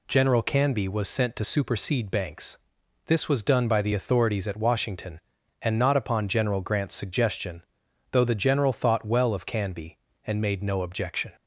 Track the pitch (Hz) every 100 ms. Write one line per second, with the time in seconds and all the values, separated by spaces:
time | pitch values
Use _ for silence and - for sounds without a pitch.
0 | - 135 135 123 - 139 143 110 95 104
1 | 101 - 123 - 107 147 139 117 - 135
2 | 104 107 87 78 - - _ _ _ _
3 | - 160 - 131 127 131 120 107 104 101
4 | - 123 113 104 98 107 110 117 - 92
5 | 87 76 _ _ _ _ 117 110 127 139
6 | - 113 101 110 107 98 92 104 98 -
7 | 98 104 113 - 90 85 _ _ _ _
8 | _ 127 117 107 131 139 139 123 120 113
9 | 107 120 127 98 - 113 98 87 80 _
10 | _ _ - 107 104 98 101 98 90 -
11 | - - 107 _